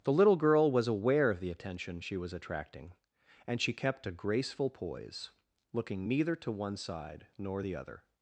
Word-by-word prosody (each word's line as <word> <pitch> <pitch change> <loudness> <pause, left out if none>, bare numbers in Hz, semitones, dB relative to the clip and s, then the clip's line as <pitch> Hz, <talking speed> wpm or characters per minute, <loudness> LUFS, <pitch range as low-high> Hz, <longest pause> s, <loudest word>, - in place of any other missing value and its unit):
The 135 - +3
little 200 +6 +9
girl 155 -2 +6
was 120 -2 +3
aware 125 +7 +4
of 100 - -1
the 90 -1 -5
attention 90 0 -9
she 95 +2 -5
was 90 -1 -6
attracting, 90 +3 -9 0.5
and 120 0 -3
she 120 - +3
kept 135 -1 -3
a - - -4
graceful 125 +9 -1
poise, - - -9 0.4
looking 105 -4 -4
neither 160 +6 +2
to 130 -8 -6
one 100 -1 -5
side 80 -5 -9
nor 100 -1 -5
the 100 -2 -4
other. - - -12
110 Hz, 185 wpm, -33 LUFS, 95-135 Hz, 0.5 s, little